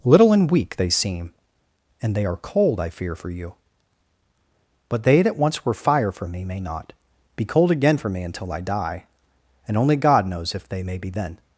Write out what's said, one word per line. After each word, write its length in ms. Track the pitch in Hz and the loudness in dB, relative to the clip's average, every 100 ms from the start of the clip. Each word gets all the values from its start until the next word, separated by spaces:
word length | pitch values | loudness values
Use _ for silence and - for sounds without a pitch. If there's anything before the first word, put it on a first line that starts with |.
Little 300 | 123 165 226 | 6 6 8
and 160 | 208 170 | 6 4
weak 280 | - 90 - | 2 0 -4
They 120 | 92 | -2
seem; 420 | - 101 87 87 _ _ _ _ _ _ _ | -2 -2 -6 -10 _ _ _ _ _ _ _
and 140 | 113 | -4
they 100 | 104 | -2
are 120 | 101 87 | -2 -4
cold, 420 | - 202 196 101 | -4 0 0 0
I 100 | 85 | -6
fear, 260 | - 90 | -6 -8
for 140 | 80 90 | -8 -10
you. 260 | 87 85 - _ _ _ _ _ _ _ _ _ _ _ _ _ | -10 -12 -16 _ _ _ _ _ _ _ _ _ _ _ _ _
But 160 | 117 | 0
they 200 | 123 147 | 4 4
that 140 | 185 - | 4 0
once 280 | 147 - | -2 0
were 80 | - | -4
fire 380 | 110 - 147 104 | -2 0 2 0
for 160 | - 87 | -4 -10
me 180 | 87 | -8
may 160 | 92 95 | -8 -8
not 320 | 90 80 - - _ _ _ | -8 -10 -12 -20 _ _ _
Be 100 | - | -8
cold 260 | 110 156 175 | 0 2 4
again 260 | 160 139 151 | 4 2 2
for 120 | 110 | -2
me 140 | 92 | -6
until 300 | 87 87 90 | -8 -8 -8
I 80 | 85 | -8
die; 460 | 90 101 82 82 _ _ _ _ _ _ - | -4 -4 -4 -8 _ _ _ _ _ _ -4
And 100 | 110 | 0
only 200 | 135 147 | 2 2
God 280 | 147 135 | 4 4
knows 300 | 95 87 85 | 2 -6 -6
if 120 | 95 _ | -8 _
they 140 | 95 | -8
may 140 | 92 92 | -6 -6
be 120 | 92 | -6
then. 300 | 98 87 - _ | -6 -8 -10 _